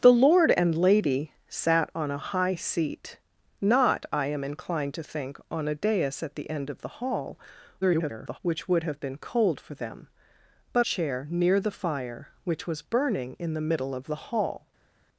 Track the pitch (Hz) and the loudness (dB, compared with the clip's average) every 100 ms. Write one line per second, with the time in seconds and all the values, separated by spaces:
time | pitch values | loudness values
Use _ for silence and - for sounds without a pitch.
0 | 247 247 269 359 311 - 175 160 185 214 | 8 8 6 6 6 4 2 4 4 4
1 | 175 131 156 _ _ - 170 165 - 170 | 4 -2 -4 _ _ -4 0 2 0 -4
2 | 147 143 - 185 185 185 - - 156 - | -4 -4 -4 -2 -2 -2 -4 -2 -4 -6
3 | - - _ _ _ _ 202 247 240 98 | -14 -18 _ _ _ _ 2 4 2 0
4 | - 147 139 147 139 151 - 165 143 151 | -4 -4 -2 -2 -6 -8 -4 -4 -2 -6
5 | 151 156 135 - - 165 151 151 214 208 | -8 -8 -8 -12 -8 -4 -4 -2 0 0
6 | 139 - 151 - - 156 139 139 - - | -2 -4 -8 -8 -6 -6 -6 -8 -10 -8
7 | 254 190 135 - - - - _ 190 165 | -4 -4 -6 -12 -20 -20 -20 _ 0 2
8 | 156 113 - 131 175 165 - 175 160 143 | -2 -6 -10 -4 -4 -4 0 0 0 -4
9 | 135 135 - 240 208 143 - 143 113 113 | -6 -8 -4 2 2 0 -8 -8 -8 -8
10 | - _ _ _ _ _ _ 240 240 - | -18 _ _ _ _ _ _ 0 0 0
11 | 156 127 147 170 175 196 202 - 170 143 | -2 -2 -2 0 4 2 0 -2 -4 -2
12 | 123 120 139 _ - 160 - 156 - 240 | -4 -8 -14 _ -4 -4 -4 -6 -2 0
13 | 285 175 127 - 170 156 156 165 135 131 | 0 -2 -4 -6 -4 -2 0 0 -2 -4
14 | 135 151 - 226 175 - _ _ _ _ | -6 -8 -4 -2 -2 -4 _ _ _ _
15 | _ | _